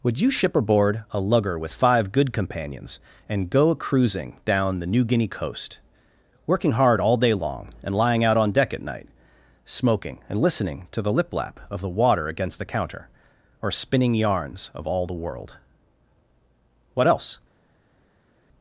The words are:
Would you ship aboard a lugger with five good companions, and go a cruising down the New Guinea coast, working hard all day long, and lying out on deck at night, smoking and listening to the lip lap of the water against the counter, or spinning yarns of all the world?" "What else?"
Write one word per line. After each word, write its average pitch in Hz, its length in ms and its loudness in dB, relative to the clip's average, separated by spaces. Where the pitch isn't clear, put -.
Would 123 160 0
you 247 120 2
ship - 240 0
aboard 107 560 2
a 107 80 -4
lugger 98 400 2
with 80 160 -6
five 120 360 2
good 139 220 0
companions, 78 680 -6
and 98 220 -2
go 147 180 4
a 165 60 2
cruising 104 720 0
down 98 340 2
the 85 80 -4
New 117 180 2
Guinea 117 220 2
coast, - 520 -8
working 165 240 2
hard 117 280 4
all 110 180 4
day 117 180 4
long, 69 340 -6
and 95 100 -4
lying 117 300 2
out 113 120 4
on 110 160 2
deck 127 220 0
at - 80 -8
night, 65 260 -10
smoking 104 540 -2
and 107 140 -2
listening 92 480 0
to 110 140 -4
the 104 100 0
lip 165 180 -2
lap - 280 -6
of 98 120 -8
the 95 80 -6
water 95 380 2
against 82 300 -6
the 98 80 -10
counter, - 440 -6
or 101 100 -2
spinning 127 420 0
yarns 95 600 -2
of 80 140 -10
all 90 180 -2
the 87 160 -8
world?" 62 360 -10
"What 123 140 4
else?" - 320 0